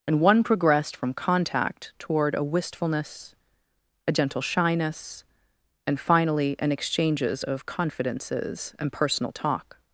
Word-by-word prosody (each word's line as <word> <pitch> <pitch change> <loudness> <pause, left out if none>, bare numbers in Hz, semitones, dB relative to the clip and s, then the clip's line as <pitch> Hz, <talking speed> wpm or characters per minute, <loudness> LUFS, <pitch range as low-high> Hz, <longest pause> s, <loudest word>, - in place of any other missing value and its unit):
And 155 0 +3
one 205 +7 +7
progressed 160 -10 +3
from 125 0 -4
contact 180 +2 -1
toward 150 -2 0
a - - -1
wistfulness, 160 -1 -3 0.7
a - - +4
gentle 140 -5 0
shyness 165 +1 -1 0.6
and 140 - 0
finally 155 -4 +3
an 150 - +1
exchanges 145 -2 0
of 135 +1 -5
confidences 145 -8 -4
and - - -3
personal - - 0
talk. - - -4
155 Hz, 120 wpm, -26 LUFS, 145-170 Hz, 0.7 s, one